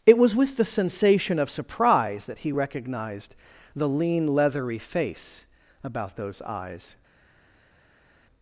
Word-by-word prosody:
It 225 +1 +11
was 245 -2 +5
with 270 +2 +2
the 225 - +4
sensation 200 -2 +3
of 145 -2 0
surprise 110 - +2
that - - -12
he 155 - -4
recognized 125 -7 -5 0.4
the 150 +1 -1
lean, 165 +3 0
leathery 140 -5 +1
face - - -6 0.4
about 95 - -8
those 100 -3 -9
eyes. 90 -5 -10
145 Hz, 120 wpm, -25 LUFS, -, 0.4 s, It